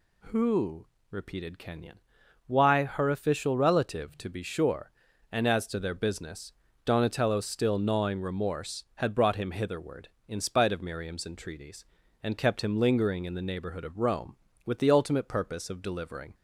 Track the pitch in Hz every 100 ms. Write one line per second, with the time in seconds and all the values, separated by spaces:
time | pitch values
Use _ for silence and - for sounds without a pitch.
0 | _ _ - 220 233 202 98 80 - _
1 | _ 101 - 92 85 90 - 80 71 -
2 | _ _ _ _ - 127 139 143 139 -
3 | 143 143 - 147 143 131 147 175 127 98
4 | 73 - 92 90 85 - 151 78 - _
5 | _ _ _ 113 117 113 - 101 92 87
6 | 107 95 80 - - _ _ _ - 120
7 | 117 - 117 107 - - 113 101 104 107
8 | 101 95 92 95 104 78 - - _ -
9 | 120 110 110 101 95 90 101 87 73 65
10 | - _ - 104 - 127 113 92 87 82
11 | 82 85 - 92 - 76 71 - - _
12 | _ _ 110 107 123 - 107 104 120 123
13 | 107 92 87 90 92 90 85 82 82 95
14 | 120 87 60 - _ _ - 120 139 143
15 | 143 143 - 107 92 85 - 90 95 87
16 | 85 71 85 -